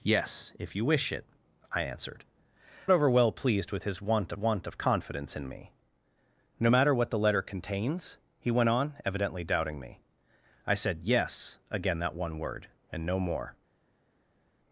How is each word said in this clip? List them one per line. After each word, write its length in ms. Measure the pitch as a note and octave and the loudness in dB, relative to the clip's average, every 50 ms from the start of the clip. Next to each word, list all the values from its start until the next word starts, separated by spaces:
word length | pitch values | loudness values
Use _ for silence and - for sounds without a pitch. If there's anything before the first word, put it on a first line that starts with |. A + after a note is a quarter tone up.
"Yes 520 | _ G#2+ G#2+ G2 - - - - - - - - | _ 2 2 2 2 0 -4 -4 -4 -8 -8 -8
if 160 | F#2+ - - | -10 -6 -2
you 100 | G2 A2+ | -2 2
wish 260 | C#3 D#3+ C#3+ - - | 2 2 2 0 -2
it," 140 | - B1+ - _ _ _ _ _ _ _ _ _ | -4 -6 -8 _ _ _ _ _ _ _ _ _
I 120 | - F2 E2 | -4 -2 -2
answered: 420 | C2+ B1 - - - - - - _ _ _ _ _ _ _ - - - - - - | -2 -4 -6 -8 -8 -8 -14 -20 _ _ _ _ _ _ _ -20 -20 -20 -8 2 2
over 180 | F#3 E3 D3 C3+ | 4 6 6 6
well 220 | A#2+ B2 A#2+ A2+ | 6 6 6 4
pleased 420 | - - - C3 G#2+ G2 F#2 - | 2 2 2 2 4 4 2 0
with 120 | G2+ F#2+ - | -4 -4 -2
his 160 | G#2 F#2 - | -4 -4 -4
want 320 | G2+ G2+ A2 G#2+ F#2+ - - | 0 0 0 0 0 -2 -4
want 320 | G#2+ G2+ A2+ A2 F#2+ - | -2 0 0 0 0 -4
of 100 | E2+ - | -8 -10
confidence 580 | - - C3+ A2+ F#2+ - - - C#2+ C#2+ - - | -2 0 0 0 0 -2 -4 -6 -6 -6 -6 -6
in 140 | D2 C#2+ C2 | -6 -6 -8
me. 240 | A1 G1+ - - _ _ _ _ _ _ _ _ _ _ _ _ _ _ _ _ _ _ | -10 -12 -14 -20 _ _ _ _ _ _ _ _ _ _ _ _ _ _ _ _ _ _
"No 120 | A#2 A#2 | 4 6
matter 260 | A#2+ B2+ C#3 D3 C#3 | 6 6 6 4 4
what 160 | A#2+ A#2+ - | 2 2 0
the 80 | - G#2+ | 2 2
letter 240 | G#2+ G#2+ G#2 G2 | 4 4 4 2
contains?" 760 | - - G#2 F#2 - - G2+ G2 G#2+ C3 E3 F3+ - - - _ _ _ _ _ | 0 -2 -8 -8 -4 -4 -4 -2 0 -2 -2 -4 -6 -8 -10 _ _ _ _ _
he 100 | _ B2 | _ 0
went 200 | A#2 B2 A#2 A#2 | 2 4 4 4
on, 240 | A#2 B2 C#3 D3+ C#3+ - - | 4 2 0 -2 -6 -6 -6
evidently 400 | G2 F#2 G2 G2+ F2+ D#2+ F2+ E2+ | -4 -2 0 -2 -2 -2 -6 -2
doubting 360 | D#2+ F#2 E2 D#2+ D#2 D2+ C#2+ | 0 0 0 0 -2 -4 -8
me. 200 | B1+ A#1+ A1 - _ _ _ _ _ _ _ _ _ _ _ _ _ | -10 -12 -16 -20 _ _ _ _ _ _ _ _ _ _ _ _ _
I 80 | - G#2 | -2 -2
said 260 | G2+ - G#2+ F2 E2 E2+ | 0 0 -2 -4 -2 0
Yes, 540 | F#2+ B2 A#2 F2 D2+ - - - - - _ _ _ | 2 2 2 2 0 -4 -4 -6 -6 -10 _ _ _
again 280 | - G2 F2 F#2+ E2+ E2 | -8 -2 -2 -2 0 0
that 160 | E2+ E2 - | -2 -4 -4
one 220 | E2+ F2 E2 D#2+ D#2 | -4 -6 -6 -4 -4
word, 300 | D#2 C#2 A1+ - - - _ _ _ _ | -6 -6 -6 -8 -14 -18 _ _ _ _
and 140 | - E2+ D#2+ | -8 -6 -2
no 140 | F2 F#2 F#2+ | -2 -2 -2
more. 360 | F#2+ F2 E2 C2+ A#1 - - _ _ _ _ _ _ _ _ _ _ _ _ _ _ _ _ _ _ _ _ _ _ _ | 0 -2 -2 -4 -6 -8 -14 _ _ _ _ _ _ _ _ _ _ _ _ _ _ _ _ _ _ _ _ _ _ _